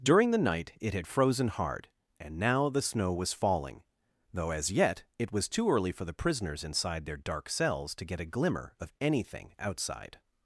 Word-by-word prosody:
During 205 - +8
the 230 - +4
night 85 - +1
it 110 -2 -2
had 90 -4 -3
frozen 130 +4 +3
hard 75 - -4 0.3
and 80 +2 -11
now 130 +7 +4
the 140 0 +1
snow 95 -8 +1
was 90 +1 -1
falling, - - -1 0.5
though 85 -2 -3
as 75 -2 0
yet - - +3 0.2
it 115 - -2
was 100 -2 +1
too 225 -2 +1
early 90 -4 +3
for 95 - -8
the 85 - -10
prisoners 95 - -1
inside 80 +1 -1
their 75 -1 -7
dark 70 - -6
cells 70 +1 0
to - - -9
get 90 -1 -6
a 85 - -5
glimmer 80 - -1
of - - -11
anything 145 -6 -1
outside. - - -5
95 Hz, 195 wpm, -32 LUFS, 80-130 Hz, 0.5 s, During